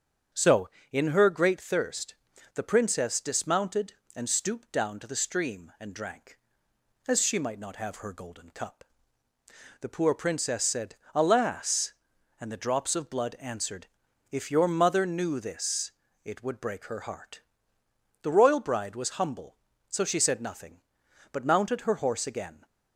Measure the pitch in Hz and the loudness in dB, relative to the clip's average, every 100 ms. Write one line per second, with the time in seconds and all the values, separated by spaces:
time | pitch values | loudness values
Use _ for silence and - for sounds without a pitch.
0 | _ _ _ - 175 113 92 _ _ 135 | _ _ _ 2 6 6 4 _ _ 0
1 | 156 165 202 156 180 185 - 175 - - | 2 6 4 6 2 2 -2 -2 -2 -8
2 | - _ _ - - - - 220 233 - | -12 _ _ -20 -12 -10 2 2 2 0
3 | 120 - - 131 156 175 202 208 202 _ | -2 -2 -2 -4 0 0 0 -4 -4 _
4 | _ - 120 127 185 233 _ 139 107 104 | _ -10 -2 0 0 -6 _ -2 -2 -6
5 | 113 131 - 180 156 95 85 _ 107 92 | -8 -4 -2 -2 -4 -6 -16 _ -14 -10
6 | 101 82 - - _ _ _ _ _ _ | -10 -12 -20 -20 _ _ _ _ _ _
7 | - 247 - 202 127 107 101 95 107 - | 0 0 2 0 -4 -6 -12 -8 -8 -8
8 | 107 90 90 85 82 - 113 _ - _ | -12 -10 -16 -16 -20 -12 -12 _ -20 _
9 | _ _ _ _ - - - - - - | _ _ _ _ -20 -20 -20 -14 -12 2
10 | 160 - 170 160 - 117 - 123 107 - | 2 4 -2 -2 -2 0 0 -2 -8 -14
11 | - 147 160 233 214 92 - - - _ | -4 2 6 6 4 -4 -4 -2 -2 _
12 | _ _ _ _ 113 107 120 127 - 175 | _ _ _ _ -10 -6 0 0 0 -4
13 | 147 131 120 123 131 110 - 95 - _ | -4 -4 -4 -6 -10 -6 -6 -8 -16 _
14 | _ _ _ 135 - 143 175 165 175 190 | _ _ _ -8 2 4 4 4 4 4
15 | 190 170 175 135 107 87 - - - _ | 0 -2 -2 -2 -6 -6 -4 -4 -6 _
16 | _ _ - 104 123 123 117 101 - 107 | _ _ -12 -8 -8 -6 -6 -8 -10 -10
17 | - 95 - - _ _ _ _ _ _ | -8 -10 -14 -20 _ _ _ _ _ _
18 | _ _ 156 170 254 294 185 113 101 110 | _ _ 2 8 8 6 0 -2 -2 -6
19 | 123 - 175 110 80 _ _ _ _ - | -8 -2 -2 -4 -12 _ _ _ _ -2
20 | 190 165 151 117 113 92 82 85 _ _ | 0 2 2 0 -4 -10 -18 -20 _ _
21 | _ _ - 139 127 175 202 247 - 196 | _ _ -10 -4 2 4 4 -2 0 0
22 | 135 113 - 117 90 78 _ _ _ | 0 0 -4 -6 -8 -14 _ _ _